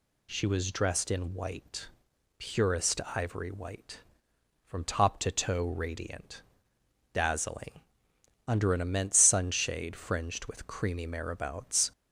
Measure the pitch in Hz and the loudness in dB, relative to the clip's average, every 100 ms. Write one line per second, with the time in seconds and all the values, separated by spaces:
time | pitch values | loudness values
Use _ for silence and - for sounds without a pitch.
0 | _ _ - - 107 95 92 - 98 90 | _ _ -10 -2 2 2 0 2 2 2
1 | - 95 87 92 87 - - - - - | 0 -2 -2 -4 -6 -8 -12 -14 -14 -20
2 | _ _ _ _ - - 98 85 - - | _ _ _ _ -4 2 2 4 0 -2
3 | - - 87 - 87 98 87 104 - - | -4 -4 -4 -4 -8 -8 -10 -12 -14 -18
4 | - _ _ _ _ _ _ 95 90 - | -18 _ _ _ _ _ _ -4 -2 4
5 | 101 - 95 - - 90 87 85 82 82 | 4 4 -2 0 0 0 0 -2 -4 -4
6 | 87 - - - _ _ _ _ _ _ | -8 -10 -14 -18 _ _ _ _ _ _
7 | _ 87 82 80 - - - - _ _ | _ 0 2 2 -2 -6 -12 -14 _ _
8 | _ _ _ _ - 110 101 90 90 98 | _ _ _ _ 0 4 4 4 2 0
9 | 95 - - 98 90 - - 85 85 - | 4 8 8 6 2 0 -2 -2 -6 -8
10 | - 85 82 - - - - - 101 85 | -4 -4 -2 -8 -10 -12 -12 -4 -2 -2
11 | 82 85 85 87 71 85 - - - _ | -4 -4 -4 -4 -6 -6 -2 0 0 _
12 | _ | _